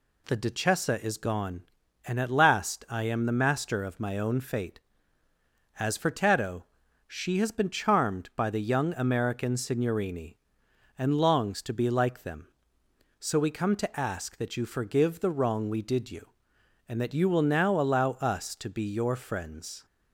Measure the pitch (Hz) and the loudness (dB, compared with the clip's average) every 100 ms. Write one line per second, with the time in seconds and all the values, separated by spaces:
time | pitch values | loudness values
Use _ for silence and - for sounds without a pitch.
0 | _ _ - 117 113 - 180 180 - 110 | _ _ -4 -2 -2 0 2 2 0 -2
1 | 113 107 117 107 95 90 - _ _ _ | -2 -4 -2 -2 -2 -6 -12 _ _ _
2 | - 123 127 131 160 113 - - - 113 | -6 -4 0 6 8 6 0 -10 -6 -2
3 | 113 117 117 120 131 143 - 107 98 - | -2 0 0 2 2 2 -2 -4 -4 -6
4 | 104 98 107 127 131 120 87 - _ _ | -4 -2 0 -2 -2 -6 -6 -12 _ _
5 | _ _ _ _ _ _ _ - 110 - | _ _ _ _ _ _ _ -4 -4 -2
6 | 165 - 196 180 98 90 - _ _ _ | -4 2 4 4 2 -6 -14 _ _ _
7 | _ - - 185 220 - 190 - - 202 | _ -8 -2 0 0 -2 -4 -2 2 4
8 | 117 92 - - 110 107 107 127 156 165 | 4 -2 -8 -4 -2 -2 0 2 0 0
9 | 127 123 120 123 123 123 - 120 120 110 | 0 2 0 0 -2 -2 -2 0 0 0
10 | 95 87 80 _ _ _ _ _ _ - | -2 -6 -12 _ _ _ _ _ _ -2
11 | 131 147 160 156 107 95 - 117 120 123 | 0 4 4 4 2 -4 -6 -2 2 4
12 | 123 123 - 78 - _ _ _ _ _ | 2 0 -12 -12 -16 _ _ _ _ _
13 | _ _ - 156 151 - 185 202 208 - | _ _ 0 2 2 0 0 0 -2 -2
14 | 123 90 - - 113 - 117 135 107 139 | -4 -4 -10 -8 -6 -4 -4 -4 0 2
15 | 160 165 190 143 123 110 107 110 107 127 | 2 2 -2 2 2 2 -2 -4 -2 -2
16 | - 85 - _ _ _ _ _ - 117 | -2 -14 -16 _ _ _ _ _ -8 -4
17 | 123 147 185 170 147 151 190 185 139 131 | -2 0 2 4 4 4 2 2 2 2
18 | 131 127 131 92 - - 110 98 104 104 | 2 0 -2 -2 -6 -10 -8 -4 -4 -2
19 | 120 127 - 98 80 78 - - _ _ | -2 -2 -4 -6 -6 -12 -14 -16 _ _
20 | _ | _